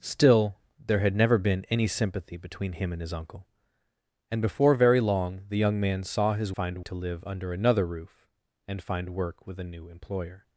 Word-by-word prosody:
Still, 110 -8 +5 0.3
there 110 - +1
had 100 -1 +1
never 115 +2 +5
been 95 -1 0
any 115 -1 +2
sympathy 100 -5 -3
between 90 +2 -8
him 90 +1 -5
and 85 - -7
his 85 0 -8
uncle, 85 +4 -11 0.9
and 115 0 -2
before 140 +7 +4
very 125 -1 +6
long 95 -4 -1
the 105 0 -2
young 105 -1 +2
man 95 -1 -1
saw 105 +3 0
his 105 -1 -3
find 90 -1 -5
to 90 +1 -11
live 90 -1 -7
under 95 -2 -7
another 100 +2 +3
roof 85 -1 -12 0.4
and 100 -1 -6
find 90 -1 -6
work 90 -2 -6
with 95 0 -12
a 90 - -7
new 85 -1 -13
employer. 90 +2 -9
95 Hz, 195 wpm, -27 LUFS, 90-105 Hz, 0.9 s, very